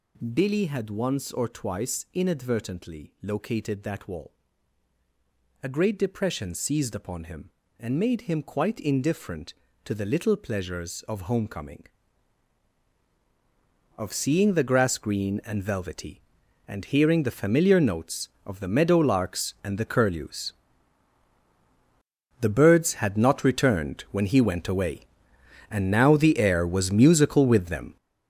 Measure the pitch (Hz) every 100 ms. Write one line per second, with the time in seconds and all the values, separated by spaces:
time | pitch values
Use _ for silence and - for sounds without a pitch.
0 | _ _ 117 117 165 208 180 135 107 104
1 | 123 139 - - 117 - 107 92 127 -
2 | - - 185 151 123 113 - 90 - 78
3 | 73 _ 98 107 - 117 107 101 107 98
4 | - 87 - _ _ _ _ _ _ _
5 | _ _ _ _ _ _ 135 135 196 202
6 | 190 - 190 - 92 - - 147 127 104
7 | - 87 80 80 - _ _ _ 117 139
8 | 233 226 - 160 - - 180 226 147 139
9 | 143 - - 80 - - _ _ - 107
10 | 101 151 113 101 - 104 92 87 85 -
11 | - 107 90 120 107 - 71 - - _
12 | _ _ _ _ _ _ _ _ _ _
13 | _ _ _ _ _ _ _ _ _ -
14 | 104 - - 165 208 175 123 127 127 -
15 | 107 101 98 101 - 107 95 98 87 -
16 | - - _ _ _ _ - 101 - 139
17 | 151 165 127 - 101 123 185 190 131 82
18 | - - - _ - 95 92 113 165 170
19 | 147 95 95 - - - 101 98 113 -
20 | 107 82 69 - - _ _ _ _ _
21 | _ _ _ _ _ _ _ _ _ _
22 | _ _ _ _ 117 104 156 170 160 -
23 | 104 104 123 139 135 127 135 92 71 -
24 | - 98 98 135 110 87 90 95 90 -
25 | _ _ _ _ _ - - 104 95 104
26 | 135 151 156 147 104 87 87 92 95 101
27 | 143 165 147 147 135 113 87 76 60 -
28 | _ _